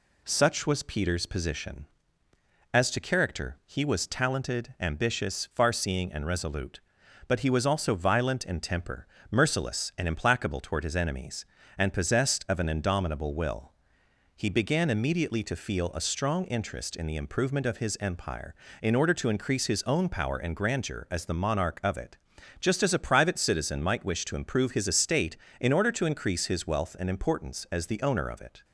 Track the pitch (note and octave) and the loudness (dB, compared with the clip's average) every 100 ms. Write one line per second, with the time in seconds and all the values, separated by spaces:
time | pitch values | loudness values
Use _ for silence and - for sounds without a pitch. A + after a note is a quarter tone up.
0 | _ _ - - D3 - - C#3 - A2 | _ _ -4 4 4 4 -2 -2 -2 0
1 | F2+ F2 - F#2 E2 D2+ - C2+ - _ | 2 0 -2 -2 -2 -4 -8 -12 -16 _
2 | _ _ _ _ _ _ _ A#2+ B2+ - | _ _ _ _ _ _ _ 2 4 -2
3 | - F#3 D#3 - C2 - _ - D3 G2+ | 0 2 2 -2 -8 -8 _ -4 0 0
4 | - - B2+ C3 C3 B2 A#2+ - F2 D2+ | -2 0 0 0 -2 -4 -4 -4 -4 0
5 | A#2 - G2 - - - A#2+ A#2 G#2 F#2 | 0 0 -4 -4 -6 2 2 2 -2 -2
6 | F2+ D2+ D2+ F2+ D#2+ D2 B1 - _ _ | -2 -4 -2 -2 -2 -4 -8 -12 _ _
7 | - - - B2+ C3+ B2+ C3 D3+ - F#2+ | -20 -20 -2 0 4 2 2 0 0 2
8 | F#2 A2+ B2+ B2+ - E2+ - F2 - B1+ | 4 4 2 -2 -4 -6 -2 -4 -4 -10
9 | - - - A2 D3+ - B1 - - - | -12 -20 0 4 4 2 -4 -4 -6 -4
10 | E2+ D#2+ A#2+ B2 F#2+ C#2 - D#2 D2+ F2 | -2 2 4 4 0 -4 -4 -2 0 0
11 | E2 C2 - - - _ - - G2 G2+ | 0 -2 -8 -12 -14 _ -20 -2 0 2
12 | F2 A#2 C3+ - - F2+ E2 D#2 F#2+ G2 | 2 4 2 -2 -2 0 2 2 2 2
13 | F2+ D2 D2+ D2 D#2 A1 - _ _ _ | 0 -2 -2 -2 -2 -4 -10 _ _ _
14 | _ _ _ _ G#2+ G2 G#2 D3+ E3+ G#2+ | _ _ _ _ 0 2 2 2 2 2
15 | C3 E3+ D3+ A2+ G2+ E2+ - F#2 F2 - | 2 0 0 -2 -4 -6 -2 0 0 -2
16 | - - C#3 F3 F#3 A#2 G#2 - - - | -4 -2 0 0 -2 -2 -2 -6 -8 -4
17 | D#2+ D#2 C#2+ - C3 C#3 B2+ G#2+ A2 - | -4 -2 -2 -2 0 0 -2 -2 -4 -2
18 | G2+ F2 - A#1+ - - - - A2 A#2+ | -4 -4 -8 -10 -10 -16 -20 -2 2 4
19 | D#3+ F3 A#2+ G#2 - C3 - G#2 - D3+ | 4 2 2 0 0 -2 0 0 2 0
20 | F#3 - C2+ C2+ E2+ E2 G#2 C3+ - A#1+ | 0 -2 -2 -2 -4 -2 0 0 -4 -8
21 | - F2 - E2+ G2+ G#2 E2+ - G2+ A#1+ | -6 -6 -2 0 2 2 0 0 -2 -2
22 | A#1+ - _ - - - F3 F#3 F#3+ F3+ | -10 -18 _ -20 -20 -2 0 2 2 0
23 | - C3 D#3+ - - F2 D2 C#2+ D#2+ A#2 | 4 6 6 2 0 2 0 0 0 0
24 | - E2 - D2+ C#2 B2 B2+ - G2 - | -2 -4 -4 -6 0 0 2 0 0 0
25 | - D#3+ E2+ - - - B2 D3 A#3 A#3 | 2 0 0 -6 -20 -2 4 4 4 2
26 | E3 C#3+ G#2+ F2 - F2+ - D2+ D#2+ - | -2 0 -2 -2 0 -2 0 -2 -2 -4
27 | F#2 F#2 - D#3+ C2+ - - E2+ E2 G#2+ | -2 0 0 -2 -4 -10 -4 -4 -2 -2
28 | C#3+ A2+ B1 A1+ A#1 - _ | 0 0 -2 -8 -14 -20 _